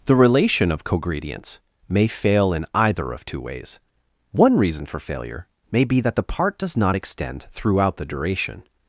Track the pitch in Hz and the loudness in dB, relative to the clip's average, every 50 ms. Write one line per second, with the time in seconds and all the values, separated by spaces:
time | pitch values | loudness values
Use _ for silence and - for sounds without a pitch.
0 | _ - 135 127 127 123 120 139 196 233 - - 101 87 78 76 - - - 85 | _ 2 6 6 6 6 6 4 2 2 2 2 2 0 0 -2 -2 -2 -2 -2
1 | 76 87 80 73 73 73 60 50 - - - - _ _ _ _ _ - 92 101 | -2 -4 -6 -6 -6 -10 -10 -10 -10 -12 -14 -14 _ _ _ _ _ -2 2 2
2 | 107 113 - - - 104 101 104 98 95 87 80 80 _ - 104 113 110 95 - | 2 2 0 -2 0 2 4 4 4 2 0 -2 -4 _ 0 0 2 2 0 -2
3 | 73 64 60 - - - - 71 62 62 65 62 - - - - _ _ _ _ | -4 -6 -8 -10 -10 -10 -10 -10 -10 -10 -10 -10 -10 -12 -14 -14 _ _ _ _
4 | _ _ _ _ _ _ - 120 208 262 254 175 104 87 78 73 71 - - 78 | _ _ _ _ _ _ 4 4 6 6 6 4 4 2 0 -4 -8 -8 -10 -10
5 | - - 71 64 60 58 58 60 - _ _ _ _ _ - 117 135 120 131 127 | -8 -8 -8 -8 -8 -10 -10 -12 -14 _ _ _ _ _ 0 0 2 4 2 2
6 | 117 120 - - 101 - - - 170 196 - - 196 175 - 120 104 92 95 95 | 2 2 0 0 -2 -2 -2 -2 -2 -2 -2 -4 -8 -4 0 0 2 2 0 0
7 | - - - - 76 64 64 64 - - - - - 110 95 95 98 95 - - | -4 -6 -6 -6 -8 -8 -8 -12 -14 -16 -18 -4 -2 0 2 2 2 0 -2 -4
8 | 76 76 78 69 73 90 95 - - - 53 101 - _ _ _ _ | -10 -8 -6 -4 -4 -4 -2 -4 -6 -8 -10 -16 -20 _ _ _ _